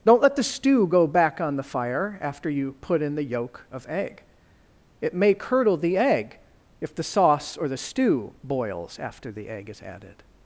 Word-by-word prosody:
Don't 235 +2 +8
let 280 0 +6
the 270 - +1
stew 255 -3 +3
go 175 0 +5
back 160 -1 +3
on 155 -4 -2
the 135 - -4
fire 140 +10 -4
after 145 +2 -5
you 140 -2 -3
put 165 +2 0
in 145 -1 -3
the 150 - -2
yolk 120 -2 -7
of 130 -1 -12
egg; - - -6 0.8
it - - -3
may 200 +3 +5
curdle 215 -1 +2
the 170 +4 0
egg 250 +7 +1 0.4
if - - -9
the - - -4
sauce 150 -7 +2
or 155 - -3
the 135 -1 -5
stew 260 - -1
boils 110 -11 -5
after - - -10
the 105 0 -13
egg 110 -1 -11
is 105 - -16
added. - - -17
150 Hz, 195 wpm, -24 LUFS, 130-195 Hz, 0.8 s, Don't